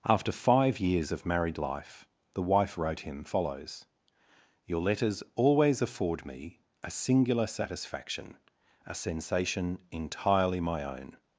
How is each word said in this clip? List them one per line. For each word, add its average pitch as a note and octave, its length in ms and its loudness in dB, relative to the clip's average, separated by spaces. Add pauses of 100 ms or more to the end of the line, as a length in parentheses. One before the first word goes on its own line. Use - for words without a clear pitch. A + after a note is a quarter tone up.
After A2 260 4
five C3 480 4
years F2+ 320 2
of E2+ 160 -4
married E2+ 320 0
life C#2+ 480 -6 (260)
the G2 80 -2
wife F#2+ 340 2
wrote D#2+ 260 -2
him D2 220 -10
follows: D2 640 -4 (800)
"Your E2+ 160 -2
letters G#2 400 0 (140)
always C#3+ 440 4
afford F2 460 -2
me C#2 340 -12 (240)
a - 60 -10
singular B2 560 2
satisfaction, - 920 -8 (480)
a - 80 -10
sensation F2+ 840 -2 (120)
entirely F#2 720 0
my E2 220 -2
own. C2 340 -10 (200)